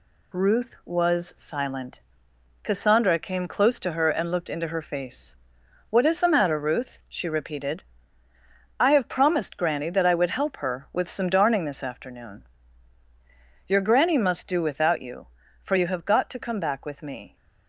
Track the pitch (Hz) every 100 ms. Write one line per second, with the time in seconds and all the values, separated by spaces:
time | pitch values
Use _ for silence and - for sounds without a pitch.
0 | _ _ _ 180 196 233 240 - - 175
1 | 175 175 170 - - 147 139 135 127 -
2 | _ _ _ _ _ _ - 196 208 220
3 | 208 165 - 185 180 - 208 247 180 160
4 | 160 151 170 175 - 165 160 165 - 139
5 | 131 - - - _ _ _ _ _ 226
6 | 277 339 339 294 185 151 147 175 262 -
7 | _ - 170 156 143 151 143 175 - -
8 | _ _ _ _ _ - _ _ 254 294
9 | 240 - 285 320 196 - 170 147 156 185
10 | 180 175 175 190 285 - 131 127 - 175
11 | 175 - 185 190 214 220 156 139 131 123
12 | 131 123 117 101 - _ _ - - _
13 | _ _ _ - - - - 196 190 240
14 | 349 302 190 175 - 180 160 139 156 175
15 | 123 65 - _ _ _ - 190 175 180
16 | - 220 - 247 - 220 160 139 151 143
17 | 147 123 104 _ _ _